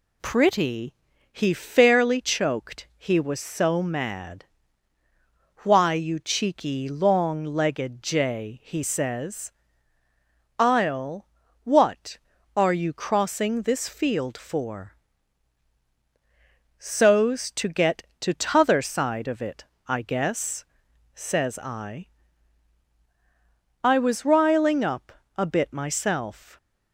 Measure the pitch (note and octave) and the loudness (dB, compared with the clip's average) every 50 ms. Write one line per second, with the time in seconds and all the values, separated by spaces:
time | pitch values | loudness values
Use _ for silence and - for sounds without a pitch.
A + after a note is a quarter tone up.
0 | _ _ _ _ - - - A#3 C#4 F#4 - - E3 B2+ A#2 A2+ A#2 C3+ _ _ | _ _ _ _ -10 -2 2 4 4 4 4 0 -2 -2 -2 -6 -8 -10 _ _
1 | _ _ _ _ _ _ _ - G#3+ F#3+ F3 - - - - - A#3+ A#3+ A#3+ B3 | _ _ _ _ _ _ _ 0 0 0 0 -2 -6 2 6 8 8 8 8 6
2 | A#3+ A#3+ B3+ B3+ _ - - - G3+ D3+ B2 A2+ _ - - - - _ _ _ | 4 2 0 -2 _ -4 -2 0 0 0 -2 -2 _ -10 -20 -20 -20 _ _ _
3 | - - F#3 E3 C#3+ C#3+ C#3+ - - - - - F3 E3 E3+ F3 F3+ F3 E3 D3 | -2 0 0 2 2 0 -6 -6 -8 -12 -2 0 0 2 2 0 -2 -2 -2 -2
4 | C3 A2+ G2+ F#2 F2+ F2 F2+ F2+ - _ _ _ _ _ _ _ _ _ _ _ | -4 -4 -6 -8 -10 -14 -14 -18 -20 _ _ _ _ _ _ _ _ _ _ _
5 | _ _ _ _ _ _ _ _ _ _ _ - - G3+ G#3 F#3+ F3+ E3+ D#3+ D#3+ | _ _ _ _ _ _ _ _ _ _ _ -8 2 6 6 6 6 4 0 0
6 | D#3+ D#3+ E3 D#3 _ - - - A3 G3 F3 - - D3 C#3 C3+ C3+ C3+ C#3+ D3 | -2 -2 -4 -6 _ -4 -4 -2 -2 -4 -4 -4 -6 -6 -4 -4 -4 -6 -4 0
7 | F#3 G3+ G3 F#3 F3 E3 D#3 D#3 D#3 D3+ D3 D#3 D#3 D#3 D3 - C3 B2+ B2 A#2+ | 2 2 4 4 2 0 -2 -4 -6 -4 -2 0 0 0 0 -2 -8 -8 -10 -10
8 | - - D#3+ D#3 C#3 B2+ A#2+ A2+ A2 G#2+ A#2 - _ - - D#3+ C#3 - - - | -8 -2 0 0 0 0 -2 -6 -8 -10 -12 -16 _ -8 -6 -6 -4 -4 -2 -2
9 | C#3+ B2+ A#2+ A#2+ C3+ F3+ G#3+ - - - _ _ _ _ _ _ _ _ _ _ | -2 -2 -2 -4 -6 -8 -10 -12 -16 -16 _ _ _ _ _ _ _ _ _ _
10 | _ _ _ _ _ _ _ _ _ _ _ - A3+ A#3+ B3+ B3 G3+ D#3+ C#3 C3 | _ _ _ _ _ _ _ _ _ _ _ 0 2 2 4 2 0 0 -2 -4
11 | C3 C#3 D#3+ G3 _ _ _ _ _ _ _ _ _ A#3 C#4 D4+ A#3 B2+ F2+ _ | -6 -8 -10 -12 _ _ _ _ _ _ _ _ _ 4 6 6 6 6 0 _
12 | _ - - _ _ _ _ _ _ _ _ G#3 G3 F#3 F3+ F3 E3+ E3 D3+ - | _ -18 -18 _ _ _ _ _ _ _ _ 2 2 2 2 0 -2 -4 -4 -6
13 | - - G#3+ G3+ G3 F#3 - - G#3+ G#3+ A3+ A#3 G#3 A3+ B3 - - - - - | -4 0 0 0 0 0 -2 -4 -2 -2 -2 -2 -2 -2 -2 -2 -4 -12 -6 -2
14 | D#4 C#4+ A3+ D#3 C3 B2+ A#2+ - - - - D#3 B2 A2+ G#2+ G2+ F#2+ G#2 _ _ | -2 0 0 0 -2 -4 -8 -14 -12 -6 -4 -4 -4 -4 -10 -12 -14 -16 _ _
15 | _ _ _ _ _ _ _ _ _ _ _ _ _ _ _ _ _ _ _ _ | _ _ _ _ _ _ _ _ _ _ _ _ _ _ _ _ _ _ _ _
16 | _ _ _ _ _ _ _ _ _ _ _ _ _ _ _ _ - - - - | _ _ _ _ _ _ _ _ _ _ _ _ _ _ _ _ -14 -10 0 4
17 | A3+ G#3 G#3 G#3 A3 A#3 B3+ B3+ - - _ - - F#3+ D#3+ - E3+ D#3+ E3 - | 6 6 6 6 2 0 -2 -4 -8 -8 _ -6 -6 -4 0 0 0 0 0 -4
18 | - _ _ _ - F#3 E3+ _ - - - D#4 D#4+ - F#3 C#3+ C3 - - F3 | -12 _ _ _ -6 -6 -4 _ -6 2 4 4 4 4 2 0 0 -4 -4 -4
19 | C#3+ A#2+ A2+ A2+ A2+ B2+ A#2+ A#2 A#2+ G#2 - - - _ _ _ _ - B2+ B2 | -2 -2 -4 -6 -6 -8 -8 -6 -8 -10 -10 -12 -20 _ _ _ _ -4 -4 -4
20 | A2+ - - B2+ C3+ F3 A#3 - - - - - - _ _ _ _ _ _ _ | -4 -4 -2 -2 -2 -2 -2 -6 -8 -8 -10 -12 -14 _ _ _ _ _ _ _
21 | _ _ _ - - - - E3+ C#3 B2+ - - - C3 A#2+ A2 G#2+ G#2 G#2+ D3 | _ _ _ -16 -8 -4 -2 -2 -2 -2 -6 -8 -12 -10 -10 -10 -10 -10 -12 -14
22 | F#3 _ _ _ _ _ _ _ _ _ _ _ _ _ _ _ _ _ _ _ | -16 _ _ _ _ _ _ _ _ _ _ _ _ _ _ _ _ _ _ _
23 | _ _ _ _ _ _ _ _ _ _ _ _ _ _ _ _ - B3 C4 C4+ | _ _ _ _ _ _ _ _ _ _ _ _ _ _ _ _ 0 2 2 4
24 | B3 B3 A#3 - - C#4 D#4 D#4+ D#4 D#4 D#4 D#4 D#4 D4+ D4+ C#4+ A3+ D#3+ C3 B2 | 2 0 -2 0 2 2 4 4 4 4 4 4 2 2 0 0 0 -2 -2 -4
25 | _ - - _ _ _ _ - G3 E3 - E3+ C#3+ - - C#3+ C#3+ D3 - - | _ -18 -20 _ _ _ _ -4 -4 0 2 0 0 0 -4 -8 -6 -6 -6 -4
26 | - G#3+ F3+ C#3+ A#2+ G#2+ - - - - - _ _ _ _ _ _ _ | -2 -2 -2 -2 -4 -8 -12 -16 -20 -20 -20 _ _ _ _ _ _ _